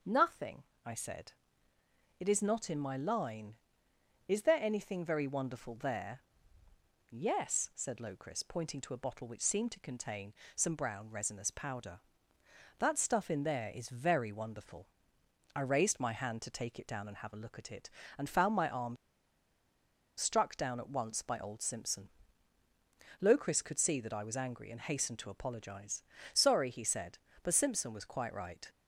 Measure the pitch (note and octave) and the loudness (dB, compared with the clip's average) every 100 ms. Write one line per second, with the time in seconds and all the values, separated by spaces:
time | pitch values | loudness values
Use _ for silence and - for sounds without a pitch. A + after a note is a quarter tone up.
0 | F3+ B3 E4 - A#2 - - _ A#2+ A2 | 2 4 4 4 -8 -8 -20 _ -10 -8
1 | - E2+ - _ _ _ _ _ _ _ | -6 -8 -12 _ _ _ _ _ _ _
2 | _ _ F3+ G3+ G3+ A3 - D3 C#3 C3+ | _ _ 2 4 4 2 0 -2 0 -2
3 | D#3 A3+ C3+ A2 G#2+ A2 _ _ _ _ | 0 0 0 -6 -12 -16 _ _ _ _
4 | _ _ - G#3 D#4 D#4+ G#3+ G#3+ - F#3 | _ _ 0 4 6 6 4 0 0 -4
5 | E3 D#3 C#3 C#3 C3 B2+ - A#2 C#3 A2 | 0 0 2 0 -2 -6 -10 -4 -2 -2
6 | F#2+ A#2+ _ _ - - - - _ _ | -4 -10 _ _ -20 -20 -20 -20 _ _
7 | _ A#2 G3+ F#4 - - - - - A#2 | _ -4 0 0 0 0 -2 -6 -6 -6
8 | A#2 F#2+ - - - F3 D#3+ C#3+ - B2 | -8 -10 -8 -8 -4 -4 -4 -6 -8 -4
9 | C3 - A#2 A2+ - G#3 A#3 - - B2 | -4 -6 -10 -2 0 2 -2 -4 -10 -8
10 | - G#2 G2+ - - - E3+ D#3 B2+ G2+ | -6 -6 -8 -14 -14 0 0 2 -2 -4
11 | A2 G#2+ G2+ G2+ F#2+ - C#3+ B2+ G2 F2+ | -8 -4 -4 -4 -6 -4 -6 -6 -8 -14
12 | _ _ _ _ _ - - - C#4 D4+ | _ _ _ _ _ -20 -20 0 0 2
13 | - A3+ - D3+ D3 C3+ G#2+ - A2+ A#2+ | 2 2 2 0 2 0 -2 -6 -8 0
14 | D#3 D#3+ A2 G#2 A2 G#2+ - E2 - _ | 4 4 4 -4 -6 -8 -12 -14 -16 _
15 | _ _ _ _ _ C#3+ C3 C#3 G3+ - | _ _ _ _ _ -2 4 6 6 4
16 | B2 A2 B2+ A2+ - - A#2+ - - A2 | 0 -2 -4 -4 -8 -4 -4 -4 -6 -6
17 | G#2 G#2 G#2+ G#2+ A2 - - A2 - - | -6 -8 -10 -8 -10 -12 -12 -14 -14 -18
18 | - - C#3 - F#3+ G#3+ D#3+ B2 A#2+ A#2+ | -16 -6 2 4 6 4 2 0 -4 -6
19 | _ _ _ _ _ _ _ _ _ _ | _ _ _ _ _ _ _ _ _ _
20 | _ - - A3+ E3 - C3+ B2 - C#3 | _ -4 2 4 2 0 -2 -2 -4 -2
21 | A2+ - - A#2+ G2+ G#2+ - A#2 G#2 - | -2 -4 -2 -4 -4 -6 -6 -4 -4 -6
22 | G2 - - _ _ _ _ _ _ _ | -8 -20 -20 _ _ _ _ _ _ _
23 | - - F#3+ C#4+ - D3+ - - - C#3+ | -20 4 8 8 6 0 0 0 2 2
24 | A2 G#2+ G#2+ C3 C3 A#2 G#2 A#2 - C#3+ | -2 -4 -2 -2 -2 -6 -10 -8 -4 -2
25 | - A#2 G#2 G2 C3 A#2 G2+ G2 G#2 - | -2 -4 -8 -6 -6 -6 -8 -12 -8 -8
26 | _ - - - C#4 G#3+ C3 B2 G#2+ A2 | _ -18 0 6 8 8 4 0 0 0
27 | F2 - _ - - - C#4+ G#3+ B2+ G#2+ | -2 -12 _ -6 2 4 4 0 -4 -8
28 | - - A#2+ G2 F2+ E2+ - _ | -6 -4 -4 -4 -8 -10 -16 _